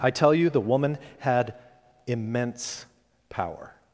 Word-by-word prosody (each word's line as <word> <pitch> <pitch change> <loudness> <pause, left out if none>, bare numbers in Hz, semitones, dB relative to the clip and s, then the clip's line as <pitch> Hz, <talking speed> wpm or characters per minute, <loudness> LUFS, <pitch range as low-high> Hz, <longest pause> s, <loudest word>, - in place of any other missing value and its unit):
I 125 - +4
tell 150 +3 +6
you, 170 +2 +5
the 150 - +2
woman 135 +6 +1 0.2
had 125 -4 +1 0.5
immense 120 +1 -4 0.4
power. - - -7
125 Hz, 120 wpm, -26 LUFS, 120-145 Hz, 0.5 s, tell